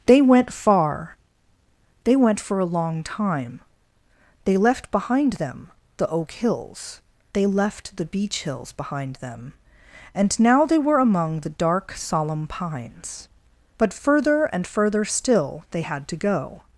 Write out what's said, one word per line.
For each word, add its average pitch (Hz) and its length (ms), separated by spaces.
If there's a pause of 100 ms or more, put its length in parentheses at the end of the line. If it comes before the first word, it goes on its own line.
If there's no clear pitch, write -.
They 262 160
went 254 300
far, 160 640 (840)
they 240 120
went 226 240
for 196 200
a 185 60
long 165 380
time, 147 580 (840)
they 190 120
left 220 340
behind 247 420
them 135 360 (280)
the - 100
oak 160 240
hills, - 720 (320)
they 202 120
left 196 520
the 170 80
beech 196 380
hills 127 280
behind 139 460
them, 120 360 (640)
and 202 240
now 247 260
they 320 140
were 294 180
among 170 440
the 160 80
dark, 170 460
solemn 156 520
pines, 131 800 (480)
but 208 160
further 294 520
and 180 200
further 208 400
still 160 680
they 170 100
had 151 280
to 170 100
go. 156 460 (140)